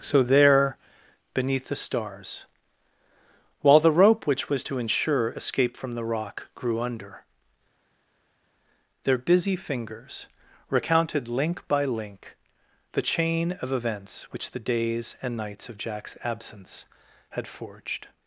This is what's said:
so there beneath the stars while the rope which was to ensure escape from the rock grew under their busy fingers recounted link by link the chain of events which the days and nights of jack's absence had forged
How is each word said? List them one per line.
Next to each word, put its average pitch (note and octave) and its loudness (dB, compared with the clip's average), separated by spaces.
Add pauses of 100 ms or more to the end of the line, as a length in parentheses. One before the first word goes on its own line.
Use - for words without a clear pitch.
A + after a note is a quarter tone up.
so C3+ 4
there C#3 6 (580)
beneath C3 -2
the C#3+ -4
stars G#2 -4 (1160)
while D3 8
the D#3 6
rope G3+ 6
which - 0
was C3+ 0
to C3+ -4
ensure A#2+ 0
escape - 0
from B2 -6
the A#2 -4
rock A2 -4
grew A#2 -2
under A2 -8 (1800)
their C3+ 2
busy F3+ 2
fingers A#2+ -10 (420)
recounted D3 0
link D3 -2
by C#3+ 2
link G#2+ -6 (580)
the C3+ 2
chain E3 0
of C3 -4
events A2+ -4
which - -4
the - -8
days A#2 -2
and A#2+ -4
nights G#2 -6
of A2 -12
jack's G#2+ -6
absence A2 -8 (460)
had - -6
forged - -10 (180)